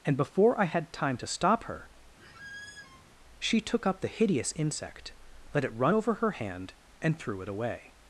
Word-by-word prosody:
And 145 -3 +2
before 195 - +4
I 205 - +5
had 170 -3 -2
time 140 -5 -1
to - - -9
stop 220 +6 +3
her, - - -11 1.5
she 230 - +3
took 235 -1 -2
up 190 0 +1
the - - -2
hideous 220 -5 +1
insect, 155 -3 -5 0.4
let 145 -2 +2
it 130 - -1
run 130 - +3
over 220 +1 +2
her 225 0 +1
hand, 95 - -9 0.3
and 160 0 +1
threw 95 -2 -7
it 95 - -10
away. 110 - -6
160 Hz, 180 wpm, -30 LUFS, -, 1.5 s, I